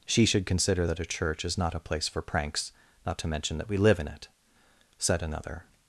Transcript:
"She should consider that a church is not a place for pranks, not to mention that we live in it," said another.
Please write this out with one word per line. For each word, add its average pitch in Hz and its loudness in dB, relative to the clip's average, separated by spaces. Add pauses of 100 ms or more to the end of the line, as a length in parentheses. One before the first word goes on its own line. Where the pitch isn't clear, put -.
"She 117 4
should 101 2
consider 90 2
that 82 -2
a 82 -4
church - -2
is 87 -4
not 85 0
a 82 -4
place - -4
for 85 -4
pranks, - -4 (340)
not 87 -4
to - -4
mention 78 -4
that 76 -6
we 101 -2
live 98 6
in 73 -4
it," - -12 (680)
said 85 2
another. 78 -8 (220)